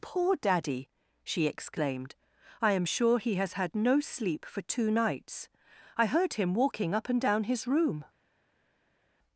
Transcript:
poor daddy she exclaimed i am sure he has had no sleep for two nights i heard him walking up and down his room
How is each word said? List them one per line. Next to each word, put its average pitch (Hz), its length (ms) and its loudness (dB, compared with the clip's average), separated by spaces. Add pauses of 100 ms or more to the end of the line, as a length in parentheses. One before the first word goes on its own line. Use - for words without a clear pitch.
poor 359 340 2
daddy 165 540 0 (340)
she - 240 0
exclaimed 135 680 -4 (460)
i 214 120 4
am 185 120 2
sure 233 360 2
he 214 160 -2
has 190 200 -2
had 180 200 -4
no 247 260 4
sleep 190 440 -4
for - 180 -8
two 220 280 -2
nights 214 580 -2 (480)
i 226 100 4
heard 294 280 2
him 180 200 0
walking 208 400 0
up - 140 -2
and 247 120 2
down 214 240 2
his 240 220 -2
room 247 380 0 (1300)